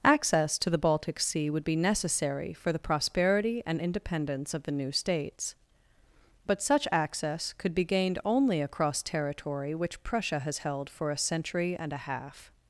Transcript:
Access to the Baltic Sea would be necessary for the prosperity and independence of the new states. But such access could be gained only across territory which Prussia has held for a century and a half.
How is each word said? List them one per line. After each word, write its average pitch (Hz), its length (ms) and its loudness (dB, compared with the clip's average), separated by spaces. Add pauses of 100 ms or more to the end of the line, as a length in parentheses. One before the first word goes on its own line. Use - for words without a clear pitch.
Access 226 540 4
to - 120 0
the 165 100 4
Baltic 156 400 2
Sea 151 300 0
would 151 140 -2
be 160 120 0
necessary 160 760 0
for - 200 -2
the 160 60 -2
prosperity 202 840 2
and 165 140 0
independence 151 800 -2
of 151 100 -4
the - 80 -4
new 139 200 -2
states. - 640 -4 (920)
But 196 160 0
such - 300 2
access 156 640 -2
could 175 200 -4
be 180 100 2
gained 185 400 2
only 226 380 4
across 147 400 0
territory 143 720 -4
which 170 300 -4
Prussia 180 360 -2
has 139 180 -4
held 139 320 -4
for 151 200 -4
a 147 80 -2
century 175 600 -2
and 151 120 -6
a 143 60 -6
half. 139 540 -8 (180)